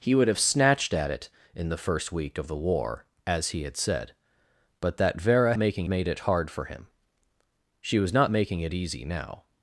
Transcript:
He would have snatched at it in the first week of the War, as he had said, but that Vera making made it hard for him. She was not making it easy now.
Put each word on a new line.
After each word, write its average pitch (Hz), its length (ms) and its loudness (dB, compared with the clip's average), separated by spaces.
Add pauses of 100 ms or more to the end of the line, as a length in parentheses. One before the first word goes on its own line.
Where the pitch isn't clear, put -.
He 127 140 2
would 131 120 6
have 104 120 2
snatched 139 560 4
at 73 160 0
it - 180 -8 (240)
in 85 160 -4
the 82 80 -2
first - 340 -2
week 78 280 -4
of 71 80 -6
the 78 80 -6
War, 73 500 -2 (220)
as 85 220 -2
he 85 120 -4
had 71 160 -8
said, 65 360 -4 (680)
but 87 180 -2
that 90 240 2
Vera 117 340 4
making 104 320 0
made 92 200 0
it 85 120 -4
hard 87 320 0
for 73 140 -8
him. - 200 -14 (960)
She - 160 0
was 95 160 2
not 135 160 4
making 104 300 0
it 82 160 -4
easy 82 300 -6
now. 80 400 -8 (160)